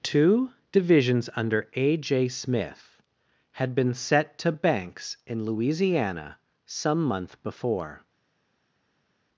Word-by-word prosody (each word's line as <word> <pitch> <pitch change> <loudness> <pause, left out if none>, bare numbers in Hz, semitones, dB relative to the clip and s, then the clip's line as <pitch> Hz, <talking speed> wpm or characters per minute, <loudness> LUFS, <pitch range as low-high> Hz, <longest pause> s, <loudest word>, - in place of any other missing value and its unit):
Two 205 - +4 0.2
divisions 145 -11 +4
under 110 -2 -1
A. 140 +5 +2
J. 135 -4 0
Smith 125 - -5 0.6
had 130 -1 -3
been 125 -2 +2
set 145 +4 +1
to 170 - +1
Banks 155 - -2
in 115 -2 -6
Louisiana 115 - -1 0.3
some 155 +2 -1
month 95 - -4
before. - - -5
130 Hz, 100 wpm, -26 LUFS, 115-155 Hz, 0.6 s, Two